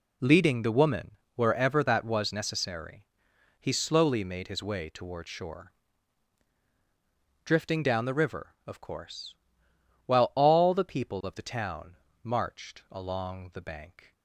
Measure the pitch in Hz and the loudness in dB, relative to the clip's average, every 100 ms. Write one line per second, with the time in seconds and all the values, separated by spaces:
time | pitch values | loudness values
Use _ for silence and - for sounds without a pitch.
0 | _ _ 127 165 165 120 113 113 156 104 | _ _ 6 6 6 2 0 4 4 2
1 | - - _ - 113 113 135 147 135 113 | -8 -20 _ 0 2 2 2 2 2 0
2 | 113 110 104 104 107 - - 85 82 104 | 0 -2 -2 -6 -6 -6 -6 -8 -12 -18
3 | _ _ _ _ _ _ 143 - - 160 | _ _ _ _ _ _ -4 -2 2 4
4 | 160 120 92 90 95 98 98 101 78 - | 4 2 -4 -8 -8 -8 -6 -6 -6 -12
5 | 90 87 82 - 87 82 90 _ _ _ | -12 -10 -12 -10 -10 -12 -16 _ _ _
6 | _ _ _ _ _ _ _ _ _ _ | _ _ _ _ _ _ _ _ _ _
7 | _ _ _ _ - 160 - 160 135 113 | _ _ _ _ 0 0 2 0 2 0
8 | 123 131 156 78 - _ - - - 82 | 0 0 -2 -2 -12 _ -16 -14 -10 -10
9 | 85 - - _ _ _ _ _ _ _ | -10 -16 -16 _ _ _ _ _ _ _
10 | - 127 120 - 147 160 180 180 185 139 | 0 4 4 4 6 6 4 2 -2 -4
11 | 120 95 92 - - 120 101 80 82 87 | -4 -6 -8 -10 -8 -6 -6 -8 -14 -20
12 | _ _ 113 120 95 - - - _ 98 | _ _ -4 -2 -2 -8 -20 -20 _ -10
13 | 92 92 92 92 92 92 85 78 78 - | -6 -6 -6 -10 -12 -12 -12 -14 -16 -20
14 | _ _ | _ _